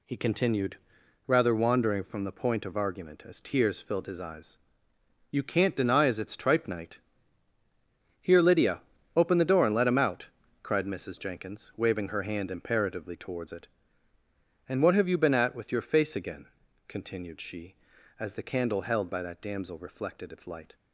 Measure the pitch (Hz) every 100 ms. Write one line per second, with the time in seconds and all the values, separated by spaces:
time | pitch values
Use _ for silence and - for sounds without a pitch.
0 | _ 120 117 107 120 107 95 - _ _
1 | _ _ - 127 120 110 117 123 113 101
2 | 98 107 98 - 123 113 98 95 101 90
3 | 80 78 - - - 135 110 92 - 101
4 | 85 87 85 78 - - _ _ _ _
5 | _ _ _ 143 135 165 185 139 123 131
6 | 147 110 104 - 131 160 - 87 85 -
7 | _ _ _ _ _ _ _ _ _ _
8 | _ _ - 180 170 170 110 85 _ _
9 | _ - - 175 165 190 117 107 123 127
10 | 120 - - _ _ _ - 101 95 92
11 | - - 98 90 92 104 - - 113 110
12 | 98 104 98 104 92 90 - 113 98 87
13 | 82 87 - 87 85 85 - _ _ _
14 | _ _ _ _ _ _ - 131 160 190
15 | 180 180 147 131 123 - - 120 - 156
16 | 151 101 90 76 69 _ _ _ - 101
17 | - 95 90 78 - 87 87 _ _ _
18 | _ _ 110 - - 131 123 101 95 113
19 | 90 92 87 87 104 101 90 82 87 -
20 | 95 - 87 - - 82 78 - _